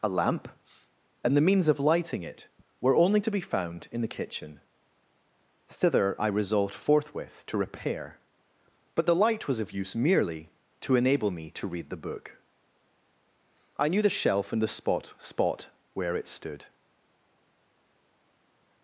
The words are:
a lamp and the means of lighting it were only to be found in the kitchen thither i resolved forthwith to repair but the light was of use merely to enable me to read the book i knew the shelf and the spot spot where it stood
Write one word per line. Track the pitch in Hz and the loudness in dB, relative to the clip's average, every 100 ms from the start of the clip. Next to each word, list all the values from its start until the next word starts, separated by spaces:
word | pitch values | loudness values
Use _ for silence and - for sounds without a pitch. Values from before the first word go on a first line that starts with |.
a | 107 | 0
lamp | 92 90 160 - - _ - _ _ _ _ | 0 0 -2 -8 -20 _ -20 _ _ _ _
and | 127 143 | 0 4
the | 160 | 4
means | 196 156 | 4 4
of | 147 | 2
lighting | 143 170 - 104 | 2 2 0 -6
it | 82 - - _ _ _ | -8 -12 -20 _ _ _
were | 123 | 2
only | 131 180 208 | 4 4 4
to | 208 | 2
be | 196 | -2
found | - 104 87 85 - | -2 -2 -2 -8 -8
in | 120 | -4
the | 113 - | -4 -4
kitchen | 85 - 78 76 _ _ _ _ _ _ _ _ _ _ _ | -8 -8 -12 -16 _ _ _ _ _ _ _ _ _ _ _
thither | - 175 131 98 - | 0 2 4 2 2
i | 107 | 0
resolved | 101 98 104 98 | 0 2 2 0
forthwith | - - 151 - 82 73 - - | -2 2 2 2 -10 -10 -14 -6
to | 104 | -4
repair | 95 - 151 90 71 - _ _ _ _ _ _ _ - | -4 -4 -6 -6 -8 -14 _ _ _ _ _ _ _ -2
but | 165 | 2
the | 170 | 4
light | 220 220 - | 2 2 -2
was | 113 | -2
of | 101 | -2
use | 98 95 | -6 -4
merely | 113 143 185 95 80 82 _ _ _ | 0 2 2 0 -4 -12 _ _ _
to | - 127 | 0 2
enable | 127 139 107 | 4 2 0
me | 87 80 | -2 -10
to | - 98 | -8 -6
read | 85 73 | -6 -8
the | 87 | -10
book | 85 73 - - _ _ _ _ _ _ _ _ _ _ _ _ _ - | -8 -10 -12 -20 _ _ _ _ _ _ _ _ _ _ _ _ _ -2
i | 151 | 0
knew | 190 | 2
the | 202 - | 2 2
shelf | 123 98 - | 2 2 0
and | 113 | 0
the | 107 | 0
spot | - - 87 - - | 0 0 -2 -2 -10
spot | - - 90 - - _ _ | -6 0 0 0 -10 _ _
where | - 87 87 | -6 -4 -4
it | - | -4
stood | - 80 73 - _ _ _ _ _ _ _ _ _ _ _ _ _ _ _ _ _ _ _ _ _ | -8 -8 -12 -16 _ _ _ _ _ _ _ _ _ _ _ _ _ _ _ _ _ _ _ _ _